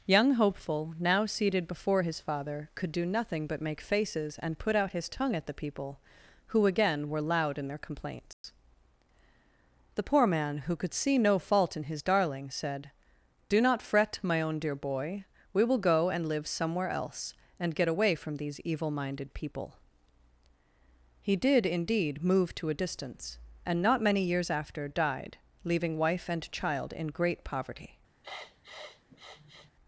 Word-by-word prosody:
Young 210 Hz, +8 st, +7 dB
hopeful, 165 Hz, -, +1 dB
now 185 Hz, +5 st, +4 dB
seated 195 Hz, -5 st, +1 dB
before 190 Hz, +2 st, +1 dB
his 165 Hz, -3 st, -3 dB
father, 150 Hz, 0 st, -5 dB
could 185 Hz, -3 st, -5 dB
do 170 Hz, +2 st, -1 dB
nothing 180 Hz, -5 st, -2 dB
but 155 Hz, -1 st, -5 dB
make 155 Hz, -1 st, -4 dB
faces 165 Hz, -8 st, -1 dB
and 160 Hz, -1 st, -4 dB
put 220 Hz, 0 st, 0 dB
out 200 Hz, -3 st, +3 dB
his 175 Hz, -4 st, -4 dB
tongue 265 Hz, -3 st, -1 dB
at 155 Hz, -, -4 dB
the 145 Hz, -, -7 dB
people, 140 Hz, -2 st, -8 dB, 0.5 s
who 220 Hz, -2 st, +4 dB
again 185 Hz, -7 st, +3 dB
were 155 Hz, +1 st, -2 dB
loud 155 Hz, -2 st, +1 dB
in 140 Hz, -, -5 dB
their 145 Hz, +2 st, -7 dB
complaints. 140 Hz, -, -11 dB, 1.4 s
The -, -, -1 dB
poor 285 Hz, -3 st, +6 dB
man, 150 Hz, -6 st, 0 dB
who 165 Hz, +5 st, -2 dB
could 175 Hz, 0 st, -5 dB
see 275 Hz, -1 st, +3 dB
no 205 Hz, -5 st, +6 dB
fault 185 Hz, -1 st, +2 dB
in 155 Hz, -, -5 dB
his 150 Hz, 0 st, -6 dB
darling, 155 Hz, -7 st, +2 dB
said, 140 Hz, 0 st, -5 dB, 0.6 s
"Do 210 Hz, +2 st, +5 dB
not 250 Hz, -2 st, +4 dB
fret, 210 Hz, 0 st, +3 dB
my 165 Hz, -3 st, +2 dB
own 155 Hz, 0 st, -1 dB
dear 155 Hz, -2 st, -2 dB
Boy. 140 Hz, +8 st, -5 dB, 0.3 s
We 200 Hz, +3 st, +5 dB
will 260 Hz, +3 st, +3 dB
go 175 Hz, -4 st, +4 dB
and 170 Hz, -3 st, -2 dB
live 155 Hz, -1 st, -2 dB
somewhere 170 Hz, +3 st, -1 dB
else, -, -, -5 dB, 0.2 s
and 170 Hz, -3 st, -2 dB
get 175 Hz, 0 st, +3 dB
away 190 Hz, +2 st, +4 dB
from 150 Hz, -1 st, -7 dB
these 145 Hz, -1 st, -7 dB
evil 160 Hz, -2 st, -2 dB
minded 140 Hz, -1 st, -5 dB
people." 150 Hz, -, -8 dB, 1.4 s
He 200 Hz, -, +2 dB
did, 255 Hz, +4 st, +5 dB
indeed, 170 Hz, -3 st, 0 dB
move 185 Hz, -1 st, +3 dB
to 160 Hz, -, -4 dB
a 155 Hz, -, 0 dB
distance, 125 Hz, -, -6 dB, 0.3 s
and 175 Hz, 0 st, +1 dB
not 245 Hz, +3 st, +5 dB
many 205 Hz, -2 st, +4 dB
years 175 Hz, -1 st, 0 dB
after 150 Hz, 0 st, -3 dB
died, 145 Hz, -2 st, -2 dB, 0.3 s
leaving 170 Hz, -2 st, 0 dB
wife 165 Hz, +2 st, +1 dB
and 170 Hz, -3 st, -4 dB
child 140 Hz, -2 st, -3 dB
in 160 Hz, -, -5 dB
great 170 Hz, +3 st, -1 dB
poverty. 130 Hz, -2 st, -8 dB
165 Hz, 165 wpm, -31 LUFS, 150-195 Hz, 1.4 s, Young